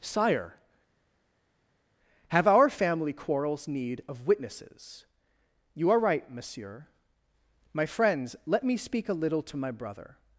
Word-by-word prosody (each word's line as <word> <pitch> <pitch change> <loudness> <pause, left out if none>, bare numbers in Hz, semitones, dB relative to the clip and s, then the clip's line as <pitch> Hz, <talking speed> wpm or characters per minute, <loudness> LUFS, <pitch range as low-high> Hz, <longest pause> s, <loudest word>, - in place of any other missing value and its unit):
"Sire, - - 0 1.7
have 170 +4 +3
our 260 +8 +9
family 170 - -1
quarrels 150 +1 -3
need 125 -4 -6
of 130 -3 -13
witnesses?" 205 - -4 0.7
"You 165 +2 0
are 230 +1 +6
right, 215 -10 0
monsieur. 120 0 -13 0.8
My 155 0 -1
friends, 155 - 0
let 215 +9 +1
me 250 -1 +1
speak 225 0 -5
a 180 -5 -2
little 160 -1 0
to 145 - -13
my 135 -1 -4
brother." 110 -4 -13
155 Hz, 125 wpm, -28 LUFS, 135-200 Hz, 1.7 s, our